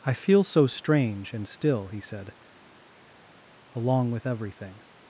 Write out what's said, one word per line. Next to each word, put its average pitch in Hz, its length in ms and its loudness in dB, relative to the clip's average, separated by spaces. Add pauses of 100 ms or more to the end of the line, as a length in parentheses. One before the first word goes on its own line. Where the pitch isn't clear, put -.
"I 131 100 0
feel 196 300 4
so 156 220 4
strange 120 640 0
and 107 160 -6
still," 113 420 -2
he 104 120 -10
said; 98 320 -14 (1400)
"along 123 380 0
with 117 160 -6
everything." 107 540 -8 (280)